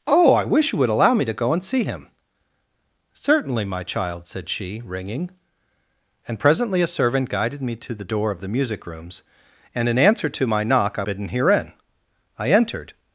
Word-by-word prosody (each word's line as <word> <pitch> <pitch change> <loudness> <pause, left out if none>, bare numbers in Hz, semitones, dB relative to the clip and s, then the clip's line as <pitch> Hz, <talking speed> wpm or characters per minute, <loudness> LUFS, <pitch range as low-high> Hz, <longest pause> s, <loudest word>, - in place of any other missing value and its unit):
"Oh, 330 +4 +7
I - - +3
wish 310 -1 +2
you - - -2
would 130 -3 +3
allow 110 - +5
me 225 - +2
to 110 - -3
go 120 +6 0
and 175 +2 -1
see 245 +5 0
him." - - -7 1.1
"Certainly, 275 - +1
my 95 -2 -5
child," 85 -1 -5
said - - -9
she, 100 +5 -5
ringing; 105 - -6 1.0
and 115 - -6
presently 180 +6 +3
a 170 - +2
servant 135 -6 0
guided 140 +6 -2
me 120 -3 -4
to 115 +1 -8
the 100 -4 -12
door 105 0 -1
of 95 -3 -9
the 95 0 -7
music 115 -6 -3
rooms, 85 +1 -10 0.5
and 120 -1 0
in 120 +1 +1
answer 200 0 +5
to 135 -2 -2
my 105 -1 +1
knock 110 -3 +1
I 100 - -1
bidden 100 0 -5
herein! 125 +1 +2 0.6
I 110 +8 -2
entered. 225 +3 +2
120 Hz, 190 wpm, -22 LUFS, 100-160 Hz, 1.1 s, Oh